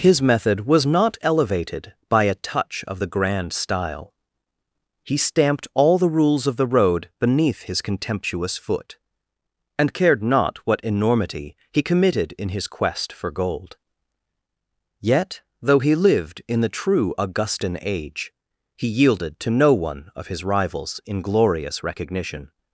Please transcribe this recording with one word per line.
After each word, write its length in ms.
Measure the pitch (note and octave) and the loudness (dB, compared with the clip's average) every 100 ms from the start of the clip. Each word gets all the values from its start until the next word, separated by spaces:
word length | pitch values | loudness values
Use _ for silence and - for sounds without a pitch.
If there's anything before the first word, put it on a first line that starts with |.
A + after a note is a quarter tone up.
His 180 | F#3 D#3 | 4 4
method 460 | C3+ A2+ A2+ G#2 | 4 2 2 0
was 180 | G#2+ D#3 | 2 2
not 360 | C3+ E3+ - - | 4 2 0 0
elevated 720 | D#3 D#3+ A#2 F#2+ E2 D2+ - _ _ | 0 0 0 -2 -4 -8 -12 _ _
by 140 | A2 | 2
a 180 | G#2 F#2+ | 2 -2
touch 420 | - C#3+ - - - | -4 -4 -4 -10 -10
of 140 | F#2+ | -8
the 80 | F#2 | -4
grand 440 | G2 F#2+ G2 F2 | -2 0 -2 -4
style. 640 | - - F#2 E2+ D2 - _ _ _ _ _ _ _ _ _ | -8 -4 -4 -4 -8 -14 _ _ _ _ _ _ _ _ _
He 140 | - C#3+ | -6 -4
stamped 500 | - - C#3+ C#3+ - | 0 2 2 0 -4
all 240 | - D3 F3+ | 2 4 4
the 100 | F3+ | 2
rules 400 | D#3+ D3+ D3 C3 | 4 2 2 0
of 80 | A#2+ | -2
the 140 | B2+ | 2
road 400 | B2 F#2+ F2 - _ | 4 4 2 -4 _
beneath 440 | A#2+ C3+ D#3+ G2+ | 2 4 2 0
his 180 | - F#2 | -6 -6
contemptuous 760 | - G2 - G#2 - F2 F2+ - | -4 -4 -4 -6 -4 -4 -6 -6
foot, 400 | - F#2 - - _ _ _ _ _ _ _ - | -4 -4 -4 -20 _ _ _ _ _ _ _ -2
and 160 | D3 | -2
cared 300 | - F3+ B2+ | 2 2 2
not 360 | A2 C3+ E2+ - | 2 2 2 -2
what 200 | - G#2+ - | -2 -2 0
enormity 680 | G2+ G#2+ A#2+ F2+ D2+ D2 _ _ | 0 2 2 0 -6 -12 _ _
he 160 | D3+ - | -2 0
committed 420 | F3 F#3+ C3+ D#2+ - | 2 2 0 -4 -6
in 100 | G2 | -6
his 180 | G2 - | -6 -8
quest 460 | - F#2 - - | -2 -4 -2 -12
for 180 | - E2+ | -8 -8
gold. 460 | D#2 F#2 D#2+ F#2 - _ _ _ _ _ _ _ _ _ _ _ _ | -4 -4 -4 -10 -20 _ _ _ _ _ _ _ _ _ _ _ _
Yet, 400 | G#2 C#3 F#3+ - _ _ | 0 0 -2 -12 _ _
though 180 | A#2 C#3 | 2 2
he 160 | C#3 D#3 | 4 4
lived 480 | G3 A#2+ D#2 - - | 4 2 -2 -16 -4
in 140 | A#2 | 0
the 80 | A2+ | 0
true 440 | - - F#3+ G2 - | -2 0 0 0 -2
Augustan 600 | G2 F2 G#2+ - F#2+ F2+ | -4 -4 -4 -4 -4 -4
age, 500 | G2+ F#2 D2 - - _ _ _ _ _ | -4 -6 -6 -12 -14 _ _ _ _ _
he 100 | A#2+ | -4
yielded 500 | A2 C#3 G2 E2 D2 | 4 4 4 -4 -6
to 80 | A#2+ | -2
no 240 | A#2+ D3 | 4 4
one 380 | A#2 D#2+ C#2+ D2+ - | 4 0 -8 -14 -16
of 120 | - | -10
his 180 | E2+ F2+ | -8 -2
rivals 560 | G2+ F#2 D2 C#2+ - - | 0 0 -4 -8 -12 -8
in 160 | G2 | -6
glorious 640 | F#2+ G#2+ A2+ E2 D2 - | -2 2 2 2 -6 -8
recognition. 680 | E2+ - D#2+ F#2 E2+ D2+ C#2+ _ _ | -8 -8 -6 -6 -6 -12 -16 _ _